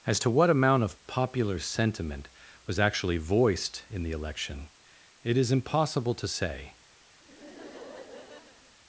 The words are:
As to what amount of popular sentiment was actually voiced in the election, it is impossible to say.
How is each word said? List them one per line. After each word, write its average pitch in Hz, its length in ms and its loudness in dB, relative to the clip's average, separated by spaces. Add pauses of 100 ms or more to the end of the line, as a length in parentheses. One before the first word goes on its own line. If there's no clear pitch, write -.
As 110 120 2
to 120 100 2
what 160 200 6
amount 135 320 6
of - 260 -2
popular 113 520 -2
sentiment 80 720 -2 (360)
was 98 140 -2
actually 98 380 2
voiced 95 720 0
in 92 140 -6
the 82 80 -4
election, 76 580 -8 (540)
it 120 120 0
is 127 160 2
impossible 135 640 0
to 101 140 -6
say. 71 480 -6 (2250)